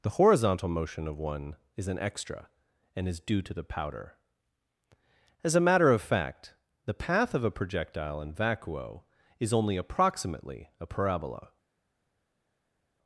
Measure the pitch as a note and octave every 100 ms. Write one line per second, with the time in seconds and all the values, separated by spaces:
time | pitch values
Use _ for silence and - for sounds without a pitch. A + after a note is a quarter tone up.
0 | G#2+ - G3+ F3+ A2+ F2+ F#2 E2 D#2+ -
1 | D#2+ D2+ D#2 D2 C#2+ D2 _ - F#2+ F#2
2 | G#2 - - - - _ _ _ _ -
3 | F#2 E2+ - G#2 F2+ E2+ D#2 - D2+ A#1+
4 | - _ _ _ _ _ _ _ _ _
5 | _ _ _ _ E3+ E3+ F3 F3+ D#3+ A#2
6 | - G#2+ C#2 - - _ _ _ - G#2+
7 | - F#3 A#3+ C#3 A2+ - F#2+ F2+ D#2 E2
8 | D2+ D2 D2+ D#2+ A2 A2 - D2 A#1 G#1+
9 | _ _ _ _ A2 A#2 G#2 F#2 - -
10 | F#3+ - F#2+ D2 - A#1+ - _ E2+ -
11 | G2 F2+ D2 A1+ - _ _ _ _ _
12 | _ _ _ _ _ _ _ _ _ _